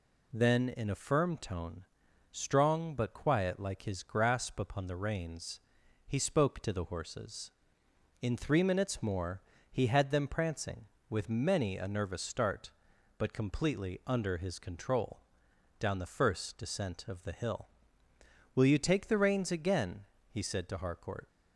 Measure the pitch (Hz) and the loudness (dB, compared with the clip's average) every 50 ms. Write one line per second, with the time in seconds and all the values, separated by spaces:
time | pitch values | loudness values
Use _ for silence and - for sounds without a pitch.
0 | _ _ _ _ _ _ - 110 120 120 120 123 123 127 - 120 113 104 98 - | _ _ _ _ _ _ 2 6 6 8 8 6 4 0 -2 -2 -2 -2 -2 -2
1 | - - 139 147 175 180 165 - - - 95 85 85 82 90 92 92 _ _ _ | 0 0 2 2 2 0 -2 -4 -6 -6 -4 -4 -4 -6 -8 -12 -16 _ _ _
2 | _ _ _ _ _ _ - - - - - 139 143 151 156 160 165 165 147 120 | _ _ _ _ _ _ -10 -10 -2 4 6 6 6 6 4 0 -2 -6 -2 -2
3 | 113 98 - - - 156 139 107 95 90 90 - 98 98 95 - - 110 98 87 | -2 -2 -4 -2 2 2 4 4 2 0 -2 -2 -4 -6 -6 -6 -6 -6 -6 -6
4 | - - - 110 110 120 127 120 - - - - 101 - - 101 92 90 90 87 | -10 -2 2 4 4 4 4 0 -2 -6 -6 -6 -6 -4 -4 -6 -6 -6 -6 -4
5 | 98 107 107 92 85 82 82 85 - - - - _ _ _ _ _ - _ _ | -2 -2 -2 -2 -4 -6 -8 -10 -10 -12 -14 -14 _ _ _ _ _ -20 _ _
6 | _ - - 135 - - - 156 147 131 - - - 113 92 90 85 - - 82 | _ -4 -2 -2 -2 2 4 4 4 4 2 -2 -6 -4 -4 -4 -4 -4 -4 -6
7 | 80 - - 107 107 107 - - - - _ _ _ _ _ _ _ _ _ _ | -6 -8 -10 -12 -12 -12 -12 -12 -14 -14 _ _ _ _ _ _ _ _ _ _
8 | _ _ _ _ - 123 120 - - - 147 165 185 190 185 190 196 - - - | _ _ _ _ -2 -2 -2 -2 2 4 4 4 6 4 4 2 0 0 -2 -4
9 | - 107 95 92 85 87 92 98 _ _ _ - _ _ - - 131 113 127 143 | -2 -2 0 0 -2 -4 -6 -8 _ _ _ -20 _ _ 0 0 2 4 6 4
10 | 143 139 147 147 143 135 - - 165 165 151 - - - - 113 110 - _ _ | 4 4 2 0 0 0 -2 -2 -2 -2 -2 -6 -8 -10 -10 -12 -16 -20 _ _
11 | _ _ 110 107 101 - 113 113 131 180 196 170 120 98 92 92 92 98 101 104 | _ _ -4 -2 -2 0 -2 0 2 2 2 2 2 0 -2 -4 -4 -2 -2 -2
12 | 104 95 92 85 - - - - 120 101 80 - - - _ _ _ _ _ _ | -2 -2 -4 -6 -8 -6 -2 0 0 0 0 -4 -10 -20 _ _ _ _ _ _
13 | _ _ _ _ 110 107 - - 107 98 - - 151 156 123 98 95 92 90 - | _ _ _ _ -4 -4 -2 -4 -6 -4 -2 0 0 0 0 0 -4 -6 -6 -8
14 | _ - 127 120 104 98 90 82 92 92 90 - - 95 87 - - - 131 120 | _ -2 -2 0 0 0 -2 -2 -4 -6 -8 -8 -10 -10 -12 -8 -4 0 0 0
15 | 101 - - - _ _ _ _ _ _ _ _ _ _ _ _ - 101 98 92 | 0 -4 -10 -20 _ _ _ _ _ _ _ _ _ _ _ _ -2 -2 -2 -2
16 | 87 - - - 143 110 92 - - - - - - - - - 101 92 85 - | -4 -8 0 4 4 4 4 0 -8 -12 -10 -10 -10 -8 -6 -4 -4 -6 -6 -8
17 | - - 95 87 - 95 - - 120 117 101 - - _ _ _ _ _ _ _ | -10 -12 -12 -8 -8 -10 -8 -4 -4 -4 -4 -6 -8 _ _ _ _ _ _ _
18 | _ _ _ _ - - - - - _ _ 131 131 135 147 - - - 180 202 | _ _ _ _ -20 -20 -20 -20 -20 _ _ 6 6 6 6 6 4 2 2 2
19 | - - 226 202 202 196 202 196 185 - 175 165 151 180 202 160 107 87 87 101 | 2 0 2 4 4 4 4 2 0 -2 -4 -2 0 0 2 2 0 -2 -4 -10
20 | - _ _ _ _ _ - 110 95 - - 98 85 - 98 87 95 87 85 - | -14 _ _ _ _ _ -6 -6 -4 -2 -4 -4 -4 -4 -6 -4 -4 -6 -6 -6
21 | - - - - - _ _ _ _ _ _ | -8 -10 -10 -10 -12 _ _ _ _ _ _